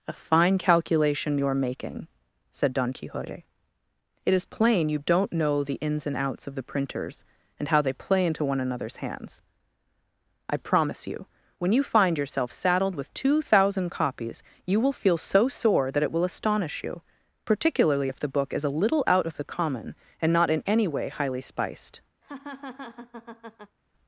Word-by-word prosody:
"A - - -5
fine 170 +4 +3
calculation 155 -5 +2
you 140 - +1
are 135 -1 +1
making!" 130 -2 -4 0.4
said 135 - 0
Don 125 -2 0
Quixote; 130 - -9 0.8
"it - - +3
is 185 -1 +2
plain 220 -9 +2
you 150 - 0
don't 175 +6 +1
know 150 -3 +1
the 140 -1 -4
ins 150 -1 -3
and 145 - -3
outs 135 0 -4
of 140 - -8
the 135 - -5
printers, 140 +1 -5 0.4
and 145 - -4
how 150 +1 +4
they 135 -2 -1
play 190 +7 +1
into 160 -2 -1
one 140 -1 0
another's 130 -1 -4
hands. - - -9 1.1
I - - 0
promise - - 0
you - - -8 0.3
when 180 +2 +1
you 260 +5 +4
find 195 - +3
yourself 135 -3 -2
saddled 185 +1 +1
with 140 - -8
two 290 +3 +2
thousand 195 - +3
copies 130 -9 -3 0.2
you 195 +4 +2
will 270 +4 +3
feel 190 -10 +1
so 195 +8 +3
sore 205 - +1
that 145 +1 +1
it 150 - 0
will 165 +1 0
astonish 195 -2 -1
you, 170 - -7 0.4
particularly 155 - +2
if 130 - -6
the 150 - -2
book 140 0 -2
is - - -2
a 145 0 -1
little 230 - +2
out 180 -2 +4
of 165 - -6
the 145 - -5
common 145 -8 -4 0.2
and 160 0 +3
not 170 0 +4
in 155 0 +1
any 215 +1 +2
way 150 - -3
highly 130 -3 -3
spiced." - - -7
160 Hz, 175 wpm, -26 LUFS, 140-190 Hz, 1.1 s, how